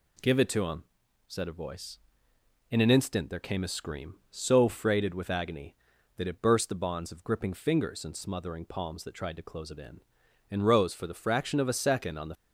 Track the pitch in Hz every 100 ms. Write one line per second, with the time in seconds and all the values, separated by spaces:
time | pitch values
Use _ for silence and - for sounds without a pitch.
0 | _ _ - 131 127 110 87 82 - _
1 | _ _ _ - 85 80 73 - - -
2 | _ _ _ _ _ _ _ 117 113 131
3 | - 104 76 87 - 95 90 - 82 73
4 | 78 - _ - - 127 117 - 113 104
5 | 101 90 87 90 87 78 71 _ _ _
6 | _ - 90 87 113 113 - 92 92 85
7 | 85 82 - 113 95 90 - 160 101 -
8 | 78 - - 90 87 82 82 - 85 82
9 | - - 90 80 - 82 80 76 69 -
10 | _ _ _ _ _ 101 104 117 90 -
11 | 87 85 110 120 - 147 131 123 139 131
12 | - 76 78 78 _